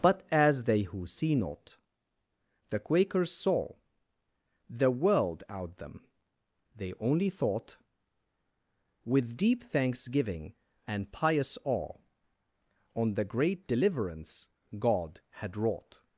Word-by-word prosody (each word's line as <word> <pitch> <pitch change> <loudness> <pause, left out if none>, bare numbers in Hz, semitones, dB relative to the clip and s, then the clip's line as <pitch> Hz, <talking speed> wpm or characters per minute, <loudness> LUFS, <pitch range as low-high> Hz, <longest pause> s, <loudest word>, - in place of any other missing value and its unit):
But 185 +2 +5
as 150 -4 +6
they 110 -3 +3
who 90 -1 -8
see 155 - +1
not, 75 - -4 0.9
the 105 - -1
Quakers 180 - +2
saw 185 +1 +1 1.0
The 130 +2 +3
world 130 - +2
out 95 -3 -9
them; - - -14 0.7
they 95 -4 -7
only 155 - +2
thought 190 - -3 1.3
With 120 -1 +1
deep 240 - +3
thanksgiving 125 - -1 0.3
and 100 -1 -5
pious 145 +3 +2
awe - - -3 1.0
On 115 -2 0
the 105 - 0
great 165 - -1
deliverance 100 - -1 0.3
God 90 -8 0
had 105 - -10
wrought. 110 +1 -3
125 Hz, 110 wpm, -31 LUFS, 100-160 Hz, 1.3 s, as